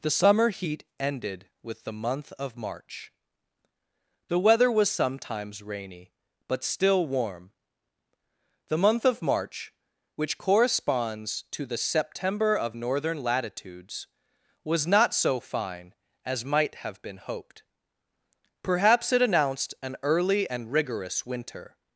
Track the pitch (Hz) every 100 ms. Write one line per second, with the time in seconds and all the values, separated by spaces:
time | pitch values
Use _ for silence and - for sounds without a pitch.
0 | 160 - 196 208 226 - 165 151 - _
1 | 143 139 104 92 - _ 117 110 - 107
2 | 113 139 143 - 139 117 107 87 _ -
3 | - _ _ _ _ _ _ _ _ _
4 | _ _ _ 175 196 220 247 214 202 -
5 | 135 131 - 107 104 101 104 101 98 90
6 | 90 _ _ _ - 127 - - 190 190
7 | 156 131 110 90 92 _ _ _ _ _
8 | _ _ _ _ _ _ _ 160 196 233
9 | 262 233 156 110 95 - - _ _ _
10 | _ - 156 - - 202 240 - - 131
11 | 113 107 107 - - - 131 117 - 156
12 | - - 185 208 214 208 117 117 120 139
13 | 156 160 120 127 117 - 95 90 92 -
14 | - _ _ _ _ _ 151 165 151 202
15 | 226 - - 127 - 117 98 90 90 _
16 | _ _ - 131 123 147 156 - 113 98
17 | 107 95 - 107 - - _ _ _ _
18 | _ _ _ _ _ _ - 180 202 233
19 | - 247 247 175 139 135 - - 131 131
20 | 143 165 185 202 196 123 113 147 147 110
21 | 92 - 120 123 - - 87 _ _